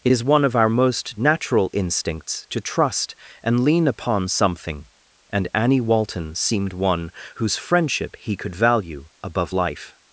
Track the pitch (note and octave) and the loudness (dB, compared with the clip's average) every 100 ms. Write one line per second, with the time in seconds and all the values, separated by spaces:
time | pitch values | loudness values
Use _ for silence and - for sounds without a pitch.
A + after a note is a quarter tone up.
0 | B2 A#2+ B2 D3 C#3 A#2 A2 A2+ B2+ B2 | 2 2 4 4 4 4 4 4 2 0
1 | - - C3+ D#3+ - A2+ F#2+ G2+ F2+ - | -8 -2 0 0 2 2 2 0 -2 -2
2 | - D#2+ - - - A2+ - - C#3+ - | -4 -6 -8 -12 -6 -6 -4 0 0 0
3 | - - - - A2+ A#2+ C3 E3+ D#3 - | -8 -10 -20 -6 0 2 4 4 2 0
4 | - G#2 F#2 - G2 F2 - D2 D2 _ | -2 0 0 0 0 0 -8 -10 -12 _
5 | _ _ _ G2+ F#2 G#2+ A#2+ C3+ A2+ A2+ | _ _ _ -4 -2 0 2 2 4 2
6 | G#2+ F#2 D#2+ D#2+ - G#2+ G2 F2+ F#2+ F2 | 2 -4 -6 -4 -2 0 -2 0 0 0
7 | E2 - - - A2 - - F3 D#3+ - | -2 -10 -18 -6 -4 -4 0 0 2 -2
8 | - - - G2 G#2 E2+ A#2 A#2+ F2 D2 | -6 -8 -6 -4 -6 0 2 2 -2 -12
9 | D2+ _ E2 F2 E2+ F#2 F2 D2 - _ | -14 _ -6 -2 -2 0 -2 -4 -16 _
10 | _ | _